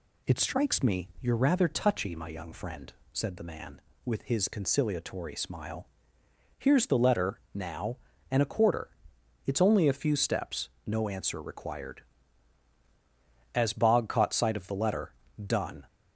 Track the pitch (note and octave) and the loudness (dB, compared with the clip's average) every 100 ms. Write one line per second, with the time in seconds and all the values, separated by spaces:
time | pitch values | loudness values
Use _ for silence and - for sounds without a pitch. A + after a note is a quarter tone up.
0 | _ _ - - - C#4 C#4+ - A#2+ F#2 | _ _ 0 0 2 0 0 2 2 0
1 | F2 - A#2+ A#2 C3 F3 F3 - G#3 - | -4 -6 -2 2 2 2 0 2 0 0
2 | F#2 D#2+ D#2+ D#2 E2+ - F2 D#2 C2+ _ | -6 -6 -8 -8 -10 -8 -8 -8 -12 _
3 | _ - G#2 F2 E2+ D#2+ D2+ C#2+ _ _ | _ -4 -4 -4 -10 -10 -12 -14 _ _
4 | - A2 - A2+ - - G2 - A#2 F2 | -4 -4 0 -2 0 -4 -2 0 0 -4
5 | - F#2+ E2 D#2 - E2+ D#2 E2 - _ | -6 -8 -8 -8 -8 -8 -8 -10 -12 _
6 | _ _ _ _ _ _ C4+ C#4+ - B2+ | _ _ _ _ _ _ 4 4 4 4
7 | B2+ A2 F#2 - _ G2+ F2+ D#2 G2 B2 | 4 4 0 -4 _ -8 -6 -4 -6 -6
8 | - _ _ C3+ C#3+ - G#3+ - - _ | -16 _ _ 0 0 2 2 2 -8 _
9 | - _ _ _ - C3+ F#3+ A3 D3+ C3 | -20 _ _ _ -4 2 4 6 4 2
10 | D3+ D3 - G#2 - - - _ - A2 | 0 0 0 -2 -4 -10 -10 _ -4 -2
11 | G#2+ F#2+ - D#2+ D#2+ - E2 D2+ C2+ - | -2 -2 -4 -6 -8 -8 -8 -6 -8 -12
12 | _ _ _ _ _ _ _ _ _ _ | _ _ _ _ _ _ _ _ _ _
13 | _ _ _ _ _ B2 A2+ - A2+ A#2+ | _ _ _ _ _ 0 0 4 4 4
14 | A2+ A#2 G#2+ - A2+ G2+ F#2 G2 A2 D2 | 2 2 2 2 0 0 -4 -2 0 -2
15 | D2+ _ _ - G2+ G#2+ E2 D#2 - _ | -8 _ _ -14 -2 -2 -2 -10 -18 _
16 | _ | _